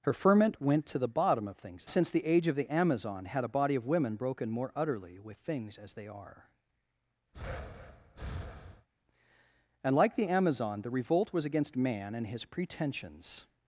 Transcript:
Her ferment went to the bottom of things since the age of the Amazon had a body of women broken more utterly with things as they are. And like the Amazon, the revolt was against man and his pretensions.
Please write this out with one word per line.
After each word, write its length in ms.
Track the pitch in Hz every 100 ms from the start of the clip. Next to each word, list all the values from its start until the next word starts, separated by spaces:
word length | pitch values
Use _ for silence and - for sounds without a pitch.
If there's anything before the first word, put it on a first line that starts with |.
Her 120 | -
ferment 480 | - 190 208 220 -
went 240 | 139 147 -
to 120 | 143
the 80 | 123
bottom 400 | 135 185 127 104
of 100 | 98
things 300 | 101 87 -
since 200 | 185 165
the 140 | 165
age 240 | 156 170 165
of 80 | 143
the 160 | -
Amazon 540 | 156 180 120 110 98 95
had 180 | 131
a 60 | 120
body 260 | 139 139 135
of 100 | 117
women 300 | 170 123 107
broken 340 | 127 131 117
more 220 | 113 131 -
utterly 440 | 156 113 90 92
with 180 | 107 101
things 400 | - 147 107 104
as 160 | 104
they 140 | - 104
are. 420 | 101 95 - _ _ _ _ _ _ _ _ _ - - - - - - - - - - - - - - - _ _ _ _ _ _ _ _ _ _
And 120 | 135
like 220 | 139 220 -
the 120 | 190
Amazon, 540 | 185 180 127 110 104
the 80 | 113
revolt 420 | 127 120 170 220
was 120 | 175
against 320 | 147 151 147 127
man 380 | 127 107 101
and 120 | 117 104
his 180 | 120
pretensions. 1040 | - - 180 - 151 - 85 76 - - - _